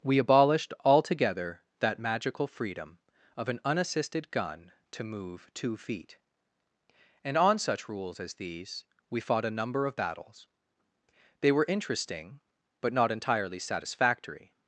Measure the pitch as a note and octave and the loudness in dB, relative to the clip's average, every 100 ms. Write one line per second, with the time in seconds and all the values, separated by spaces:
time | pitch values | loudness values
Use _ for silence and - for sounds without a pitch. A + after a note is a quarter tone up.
0 | C3+ C3+ B2 C3+ C#3 D#3 - - C#3 D3 | 4 2 8 8 8 4 -2 0 6 6
1 | - D#3+ A2+ F#2 F2 E2+ _ _ A2+ G#2+ | 6 0 0 0 -6 -8 _ _ -2 0
2 | A2+ A2+ C3+ - C#3+ - A2 E2+ D#2 E2+ | -4 -2 -4 -4 -8 -4 -6 -6 -12 -16
3 | _ _ _ - A#2 A#2+ C#3 D#3+ F3 D#3+ | _ _ _ -8 -6 -2 0 0 0 -4
4 | D3 D#3+ D3+ B2+ F2 D#2 E2+ _ _ - | -4 -6 -4 -4 -4 -8 -18 _ _ -10
5 | A2 G#2+ F#2 F2+ - - B2 A2 - G2+ | -8 -6 -8 -10 -14 -6 -6 -6 -8 -10
6 | C#2+ - _ _ _ _ _ _ _ _ | -10 -20 _ _ _ _ _ _ _ _
7 | _ _ C#3 D3 F#3 G#3+ - G#2 - G#2 | _ _ -2 4 4 4 0 -2 -4 -6
8 | F#2 F2 F2+ - F#2 E2+ F#2+ - _ _ | -6 -8 -10 -8 -10 -10 -12 -14 _ _
9 | _ A#2 - A2+ A2 A2 A2+ C3+ C#3 C3 | _ -6 0 0 0 -2 -2 -2 -2 -2
10 | F2+ E2 - - - _ _ _ _ _ | -6 -6 -14 -20 -20 _ _ _ _ _
11 | _ _ _ _ C#3+ C#3+ D#3 G3+ - A2+ | _ _ _ _ 2 4 2 -2 -2 -6
12 | - E2+ E2 C#3 _ _ _ _ A#2+ B2 | -4 -10 -10 -20 _ _ _ _ -2 2
13 | A#2 A2 - A2+ F#2+ F2+ - F2+ - - | 2 0 0 0 -2 -8 -6 -6 -6 0
14 | B2 B2 - D2+ G#2+ _ | 2 2 -8 -16 -18 _